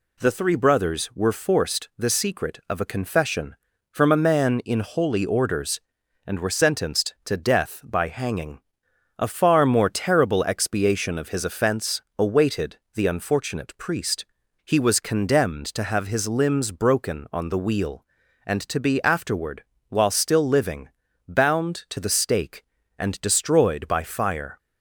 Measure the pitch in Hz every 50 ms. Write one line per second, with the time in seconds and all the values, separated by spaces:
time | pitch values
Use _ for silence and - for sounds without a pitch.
0 | _ _ _ _ - 127 - - 185 185 175 127 120 139 143 117 95 82 80 78
1 | - - _ - 104 113 107 - - - 190 156 98 - - - - _ _ -
2 | 117 120 - - - 202 185 - - 78 - - _ - 101 87 101 - - 101
3 | 92 - - 165 156 - - 87 76 69 69 _ _ _ _ _ _ _ _ -
4 | 156 151 156 156 156 160 160 147 139 127 123 123 - - 120 113 101 - - 165
5 | 170 156 117 98 98 - 101 123 131 - 90 76 71 - - - _ _ _ _
6 | _ _ _ _ _ - 98 90 85 95 - - 160 156 151 - 95 78 76 -
7 | - - _ _ _ - 101 90 82 120 127 98 78 - - - - - - 87
8 | 85 80 78 123 127 123 113 90 78 76 71 - _ _ _ _ _ _ _ _
9 | _ _ _ - - 107 - - 180 175 165 160 147 131 123 117 104 92 _ -
10 | - 185 185 170 135 101 104 95 82 - 101 - - - - 104 98 101 101 95
11 | - 98 85 82 78 - - 92 90 87 - - 113 110 107 110 - - - -
12 | _ _ _ - 104 104 107 147 156 139 - - 80 71 - _ _ _ _ 107
13 | 101 92 87 85 - - 147 143 - - - 80 65 - - _ - - 175 110
14 | - - - - - _ _ _ _ _ _ _ _ - 151 151 123 120 107 -
15 | - - 113 107 101 92 135 151 135 92 78 73 73 - - - 104 95 110 104
16 | 98 95 110 113 98 107 113 123 143 143 143 139 131 110 90 - 113 120 135 131
17 | - 95 80 73 71 - - 85 85 82 95 92 92 107 110 101 90 73 67 64
18 | _ _ _ _ _ _ _ _ _ - 101 101 - - - 143 123 139 135 135
19 | - 147 165 170 - - 110 87 80 76 71 - _ _ _ _ _ _ 98 104
20 | 107 101 - - - - 156 160 151 131 135 143 110 92 76 71 65 - _ _
21 | _ _ _ _ _ - 87 131 135 143 156 165 165 170 170 - - _ - 110
22 | 87 - - - - - 127 101 76 - - - _ _ _ _ _ _ _ _
23 | 92 101 95 - - 101 - - - - 151 165 127 95 78 71 - - 85 82
24 | - - - - 110 98 87 76 71 67 - _ _ _ _ _